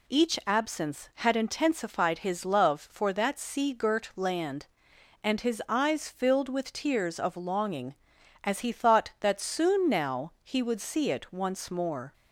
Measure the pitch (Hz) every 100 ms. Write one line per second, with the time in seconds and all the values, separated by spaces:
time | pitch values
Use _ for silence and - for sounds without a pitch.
0 | _ 269 330 - - 214 226 - 156 143
1 | - - 240 226 220 - 320 320 226 -
2 | 170 165 196 175 185 202 175 147 - -
3 | 202 196 240 294 - - 277 240 220 220
4 | - - 185 180 156 139 - _ _ _
5 | - _ 208 214 247 220 - 233 294 311
6 | - - 254 269 262 262 262 - 302 247
7 | 175 165 180 175 180 196 214 151 127 -
8 | _ _ - _ - 196 240 - 233 220
9 | - _ 208 196 - - 339 403 349 190
10 | 143 127 151 _ - 262 240 226 - 311
11 | 262 127 - 180 190 190 - 175 175 139
12 | 135 _ _